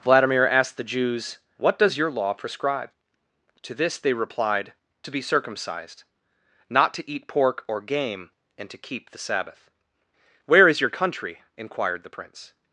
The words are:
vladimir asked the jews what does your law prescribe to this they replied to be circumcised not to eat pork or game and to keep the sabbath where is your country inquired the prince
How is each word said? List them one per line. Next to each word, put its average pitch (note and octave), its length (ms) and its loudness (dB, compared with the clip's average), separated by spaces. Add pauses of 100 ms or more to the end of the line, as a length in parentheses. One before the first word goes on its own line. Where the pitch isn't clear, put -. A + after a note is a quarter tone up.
vladimir C3 460 6
asked C3 300 2
the B2+ 60 -8
jews A#2+ 540 -4 (200)
what E3+ 200 2
does F#3 200 4
your D#3 120 0
law G2+ 240 -2
prescribe C3+ 560 -6 (720)
to B2 140 -12
this D#3 240 -4
they C3+ 140 2
replied G#2+ 600 -2 (300)
to - 80 -12
be C3+ 100 -6
circumcised G2 840 -6 (640)
not C#3 260 2
to D#3+ 140 -10
eat D3 180 -10
pork C3 400 0
or G#2+ 140 -4
game G#2 500 -6 (260)
and G2+ 140 -12
to - 60 -16
keep - 340 -12
the - 80 -18
sabbath - 500 -6 (760)
where F3+ 220 8
is D3+ 140 2
your B2+ 80 0
country A#2 540 -6 (120)
inquired G2 460 -4
the F2 80 -18
prince - 460 -18 (200)